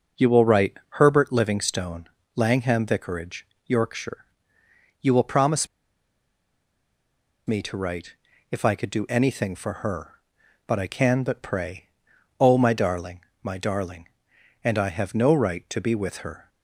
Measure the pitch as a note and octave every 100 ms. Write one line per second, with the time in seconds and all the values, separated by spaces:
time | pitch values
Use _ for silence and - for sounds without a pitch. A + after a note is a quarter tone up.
0 | _ _ B2+ A#2+ A2+ G#2 G2 - _ -
1 | D3 C#3+ C#3 B2 G#2+ G#2 - - F2+ E2+
2 | E2+ _ _ - A2+ B2+ B2 A#2 G#2+ G#2
3 | - F2 F2 - _ _ _ A#2+ A2+ -
4 | - - _ _ _ _ _ _ _ _
5 | C3+ B2+ - C#3+ C#3 D#3 - _ _ _
6 | _ _ _ _ _ _ _ _ _ _
7 | _ _ _ _ - G#2+ - G2+ F#2 F2
8 | - _ _ _ _ B2 A#2 G2+ G#2 A2+
9 | G#2 A#2+ C3 - G2+ F2+ G#2+ G2+ G#2+ E2+
10 | - _ _ _ _ _ - G#2+ F#2+ -
11 | B2+ B2+ C3 - - F#2+ F2 F#2 _ _
12 | _ _ _ _ C3 B2+ B2 A2+ F#2+ F2+
13 | F2+ F2+ _ _ G2+ F#2+ G#2 G2 F2+ E2+
14 | E2 _ _ _ _ _ A#2+ G#2+ G2 E2
15 | G2 A2+ B2+ D#3+ G#2 F2 _ A2 A2+ A2+
16 | F#2 - D#2+ D#2 _ _